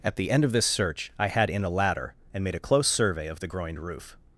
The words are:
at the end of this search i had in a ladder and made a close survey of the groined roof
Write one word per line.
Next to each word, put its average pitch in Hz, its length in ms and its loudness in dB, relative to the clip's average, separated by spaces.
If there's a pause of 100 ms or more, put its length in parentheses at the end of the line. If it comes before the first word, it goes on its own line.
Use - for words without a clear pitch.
at 101 120 -2
the 92 160 0
end 143 120 6
of 135 80 2
this 117 140 2
search - 540 -2
i 104 80 2
had 107 240 2
in 101 120 0
a 92 60 0
ladder 92 460 0 (180)
and 98 100 -4
made 90 120 -2
a - 100 -8
close 143 220 4
survey 85 400 0
of 80 120 -8
the 90 80 -6
groined 82 360 -6
roof 85 360 -10 (200)